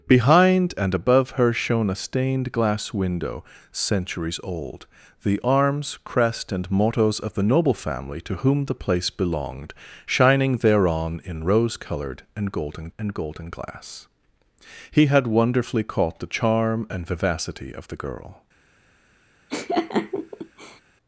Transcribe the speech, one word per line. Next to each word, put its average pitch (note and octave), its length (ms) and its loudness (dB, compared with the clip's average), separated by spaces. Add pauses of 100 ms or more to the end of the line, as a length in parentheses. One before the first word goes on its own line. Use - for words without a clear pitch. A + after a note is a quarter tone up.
Behind F3 680 6
and F#2+ 160 0
above B2 380 4
her A#2+ 220 2
shone A2+ 360 0
a G2 60 -2
stained C3 560 -2
glass A2 420 0
window, F2 500 -2 (280)
centuries F2 720 -4
old, D#2 440 -8 (360)
the G2+ 200 2
arms, C#3 600 0
crest, - 480 0
and F2+ 180 -4
mottoes G#2+ 500 2
of - 140 -6
the G2 100 0
noble C3 320 4
family C#2 460 -6
to - 140 -6
whom C#3 300 2
the C3+ 100 -4
place F2+ 340 0
belonged, D2 640 -4 (320)
shining C3+ 520 4
thereon E2+ 680 2
in D#2+ 200 -8
rose A2 340 2
coloured C#2 460 -6 (120)
and G2+ 160 -2
golden D#2+ 460 -6
and G#2 160 -6
golden E2 360 -8
glass. - 580 -14 (840)
He D3+ 160 6
had C#3 200 4
wonderfully A#2 560 2
caught E2+ 360 -2
the F#2 80 -8
charm A2+ 640 0
and F2 180 -8
vivacity E2 680 -4
of - 160 -16
the - 80 -8
girl. - 460 -12 (2750)